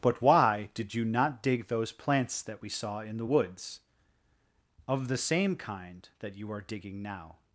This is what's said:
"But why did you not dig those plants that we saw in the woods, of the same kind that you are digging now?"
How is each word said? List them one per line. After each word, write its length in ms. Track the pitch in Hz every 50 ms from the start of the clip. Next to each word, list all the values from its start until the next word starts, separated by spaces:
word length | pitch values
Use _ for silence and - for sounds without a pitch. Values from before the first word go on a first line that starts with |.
"But 220 | - 123 117 -
why 480 | 120 135 160 170 135 110 104 107 104 101 _
did 200 | - 110 98 -
you 100 | 117 117
not 380 | 113 113 120 139 156 131 113 -
dig 240 | 135 127 120 107
those 240 | - 120 113 113 110
plants 500 | - - - - 143 135 123 - - - -
that 200 | - 107 -
we 80 | - 107
saw 320 | - - - 107 104 107
in 160 | 110 107 110
the 80 | 110 113
woods, 560 | 113 143 147 104 90 92 - - - - - _ _ _ _ _ _ _ _ _ _ _ _ _ _ _ _ _ _ _ - _
of 200 | - 135 135 131
the 100 | 123 131
same 380 | 123 - - 160 175 196 196 185
kind 520 | - - - 104 95 90 90 90 90 - - _ _
that 160 | - 104 98
you 160 | 101 107 104
are 100 | 107 104
digging 400 | 98 - 110 101 90 101 95 101
now?" 360 | 101 104 101 92 80 80 - _ _ _